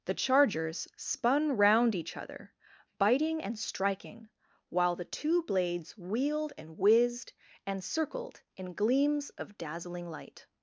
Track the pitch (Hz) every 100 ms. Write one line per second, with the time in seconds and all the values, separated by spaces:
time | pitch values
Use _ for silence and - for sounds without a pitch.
0 | - 190 - 269 277 165 160 165 - -
1 | - - 240 285 302 220 202 220 240 196
2 | 160 - - - - _ _ - _ _
3 | 202 262 302 320 202 220 - - 196 196
4 | - 104 - _ _ _ _ 175 175 175
5 | 175 - 302 339 330 190 180 175 156 -
6 | 180 220 285 302 302 - 156 165 202 226
7 | 240 240 - _ - - - 196 - 320
8 | 294 170 - - _ - 185 170 214 269
9 | 294 294 285 - 165 - 156 170 175 175
10 | 175 156 139 - - _